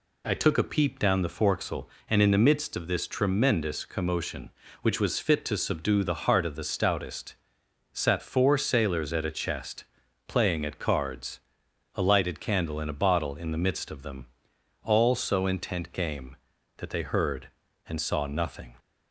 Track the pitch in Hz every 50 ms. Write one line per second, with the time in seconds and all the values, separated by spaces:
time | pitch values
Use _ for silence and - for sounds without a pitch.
0 | _ _ _ _ _ 113 101 - - 156 - - 104 - - - 147 135 - -
1 | - 98 95 95 90 82 - - 107 101 95 - - - 82 71 76 - - -
2 | _ - 110 104 104 101 98 98 113 139 151 147 - - - 92 82 82 90 85
3 | - - - - 110 95 95 101 127 139 110 85 73 78 76 - - _ - -
4 | 90 87 90 87 82 - - 73 - - _ _ - - - - - 117 95 -
5 | 104 92 - - - - 151 147 - - 113 92 - - 95 80 80 107 104 101
6 | 95 95 92 - - - 117 95 82 82 73 78 76 - - - 110 95 85 76
7 | - 65 - - - - - _ _ _ _ _ _ _ _ _ _ _ _ -
8 | - 123 101 90 - - - 131 127 139 147 135 - - - 117 110 101 87 82
9 | 78 76 85 80 78 78 76 - - - 76 67 - - - - - _ _ _
10 | _ _ _ _ _ - - 123 113 98 85 78 76 76 - _ - - 95 78
11 | 71 67 65 62 - - - - _ _ _ _ _ _ _ _ _ _ _ -
12 | 92 95 101 101 92 90 85 - - - 104 95 87 78 76 76 78 76 71 73
13 | 98 95 90 85 76 71 71 73 85 80 80 80 90 95 90 - - - 76 69
14 | 69 76 67 67 65 - _ _ _ _ _ _ _ _ _ _ _ 113 107 110
15 | 117 120 127 - - - 104 95 95 95 95 92 - - 90 87 78 - - -
16 | 87 80 73 69 65 65 67 _ _ _ _ _ _ _ _ - - 80 - 85
17 | 78 - - 98 82 73 69 65 - - _ _ _ _ _ _ _ - 82 78
18 | - - 85 78 73 71 71 82 85 78 - - 65 60 60 - _ _ _ _
19 | _ _